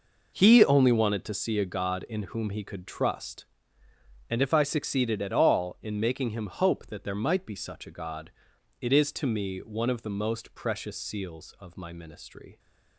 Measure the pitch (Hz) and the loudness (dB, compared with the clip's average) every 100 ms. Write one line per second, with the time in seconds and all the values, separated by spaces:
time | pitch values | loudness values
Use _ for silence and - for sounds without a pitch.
0 | _ _ _ - 202 240 202 139 131 117 | _ _ _ 6 8 10 10 8 6 6
1 | 107 101 - 104 - 104 95 95 92 92 | 2 0 -4 -8 -2 -2 -2 -2 -2 -4
2 | - 107 98 113 107 101 101 95 87 - | -6 -8 -6 -6 -4 -6 -8 -10 -12 -2
3 | 123 - - - _ _ _ _ - _ | -2 -2 -12 -16 _ _ _ _ -20 _
4 | - - - 117 135 156 143 147 - 135 | -20 -20 -6 -2 2 2 2 -2 -2 -2
5 | 120 104 98 117 160 104 90 - 110 104 | 0 -2 -2 2 4 2 -2 -8 -6 -2
6 | 113 131 123 113 107 - 185 143 - 104 | -2 0 -4 -4 -6 0 2 2 -4 -8
7 | 104 101 127 180 - 101 - 82 90 85 | -6 -4 -2 -2 -4 -10 -10 -12 -14 -10
8 | 82 78 80 _ _ _ _ _ 123 139 | -8 -8 -12 _ _ _ _ _ 2 4
9 | 143 - 135 107 98 95 - 110 117 123 | 2 -2 -2 0 -2 -6 -6 -2 -2 -2
10 | 110 101 107 113 - - 117 104 110 - | -4 -2 -2 -4 -8 -6 -4 -4 -8 -10
11 | - 104 92 82 - - 92 87 85 85 | -8 -6 -6 -10 -16 -18 -16 -12 -10 -10
12 | 80 73 - - - 98 _ _ _ | -12 -16 -18 -18 -18 -20 _ _ _